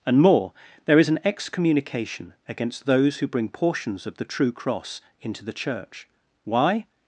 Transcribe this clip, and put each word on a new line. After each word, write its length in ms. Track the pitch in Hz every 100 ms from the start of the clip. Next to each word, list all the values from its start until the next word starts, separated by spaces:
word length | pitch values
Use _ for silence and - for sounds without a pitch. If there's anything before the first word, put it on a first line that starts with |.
And 140 | - 127
more, 340 | 180 139 92 _ - -
there 140 | - 156
is 100 | 151
an 100 | 160
excommunication 1080 | 196 208 - - 170 147 139 123 110 - 87 _ -
against 380 | 117 117 -
those 340 | 135 131 143 143
who 80 | 135
bring 220 | 131 110
portions 600 | - 170 160 - 98 104
of 100 | -
the 80 |
True 280 | 123 - 131
Cross 480 | 120 135 104 - - _ _
into 220 | 113 101
the 80 | 104
Church. 540 | - 147 113 - - - _ _ _
Why? 420 | - 117 151 220 - _